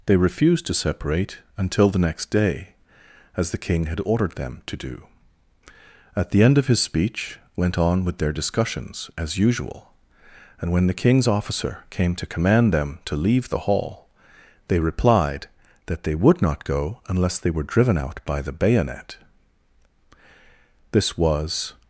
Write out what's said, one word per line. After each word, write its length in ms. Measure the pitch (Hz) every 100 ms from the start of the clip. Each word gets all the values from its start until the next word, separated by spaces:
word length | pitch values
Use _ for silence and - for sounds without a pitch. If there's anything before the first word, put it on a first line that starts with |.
They 100 | -
refused 500 | 95 90 - 156 170
to 80 | -
separate 640 | 95 78 - 73 82 95 - _ -
until 320 | 92 - 101
the 100 | 95
next 300 | 85 - -
day, 440 | 107 104 73 90 _ _ _ - - _ -
as 140 | 85
the 60 | -
king 280 | - 85
had 160 | 80 80
ordered 300 | - 117 92
them 300 | - 65 -
to 120 | - -
do 280 | 64 - - _ _ _ _ _ - - - - _
at 180 | - 92
the 120 | 101
end 140 | 117 139
of 100 | 135
his 140 | 117
speech, 580 | - 80 101 - - - _
went 220 | - 90 87
on 260 | 85 92
with 140 | 90 85
their 160 | 76
discussions 760 | 76 - - 113 - 71 - - -
as 200 | 78 85
usual, 560 | 110 123 - - - _ _ _ - - - -
and 100 | 85
when 180 | 87 90
the 140 | 95
king's 260 | 123 131 123
officer 580 | 104 - - - - -
came 240 | - 87
to 120 | 87
command 480 | - - 90 110 117
them 260 | 80 71 73
to 140 | - 76
leave 320 | 92 127 123
the 160 | -
hall, 420 | - 98 78 - _ _ _ - - _ -
they 100 | 90
replied 680 | 80 - 120 110 73 71 - _ _ _ -
that 180 | 87
they 100 | 80
would 260 | 78 117 180
not 220 | 85 71
go 380 | - 71 76 113 -
unless 300 | 90 90 -
they 120 | 90
were 120 | 80
driven 340 | 73 113 123 85
out 240 | 67 -
by 160 | - 73
the 120 | 69
bayonet. 640 | 71 95 117 69 - - - _ _ _ _ _ _ _ _ _ - - - - _ _ _ _
This 260 | 110 - -
was 560 | 82 76 80 - - -